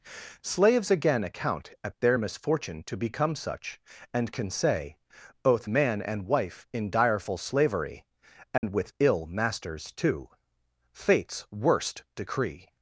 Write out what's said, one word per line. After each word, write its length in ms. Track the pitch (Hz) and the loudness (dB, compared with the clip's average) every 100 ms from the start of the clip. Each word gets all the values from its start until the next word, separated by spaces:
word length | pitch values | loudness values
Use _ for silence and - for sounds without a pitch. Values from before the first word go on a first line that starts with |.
| - - - - | -18 -18 -18 -14
Slaves 480 | - - 208 247 196 | -6 4 6 6 2
again 340 | 185 160 123 | 2 4 2
account 520 | 92 - 147 82 - - | -2 -4 -4 -4 -6 -10
at 160 | 104 - | -10 2
their 180 | 120 123 | 4 4
misfortune 680 | 104 - - 156 - 80 | 0 -4 -2 -2 -2 -10
to 120 | - 104 | -8 -4
become 400 | 113 - 156 151 | -4 0 -2 -2
such, 460 | - - - - _ - - | -6 -6 -10 -16 _ -20 -6
and 180 | 123 117 | -2 -2
can 180 | - 98 | -4 -6
say, 460 | - 160 95 71 - _ - - _ | 0 0 0 -4 -14 _ -20 -20 _
Both 260 | 135 117 - | 2 2 2
man 360 | 123 139 104 | 2 2 0
and 260 | 101 107 92 | -4 -6 0
wife 400 | 135 92 - - | 0 0 -8 -10
in 160 | 117 104 | -6 0
direful 500 | 113 120 104 - 92 | 4 4 2 -2 -6
slavery, 680 | - 135 147 98 71 - _ _ _ - - | -2 2 2 2 -4 -8 _ _ _ -20 -6
And 180 | 127 107 | -4 0
with 200 | 98 92 _ | -2 -2 _
ill 260 | 143 90 80 | 4 4 -2
masters 640 | 95 113 - 90 78 - | -2 -2 -2 -8 -8 -12
too! 400 | - 165 80 65 _ _ _ _ _ _ | -2 -2 -2 -8 _ _ _ _ _ _
Fate's 580 | - - 160 87 - - | -6 2 2 2 -12 -12
worst 540 | 104 131 123 - - _ | -2 2 2 -2 -10 _
decree 540 | - 98 - 117 69 - _ | -10 -6 -4 -4 -6 -20 _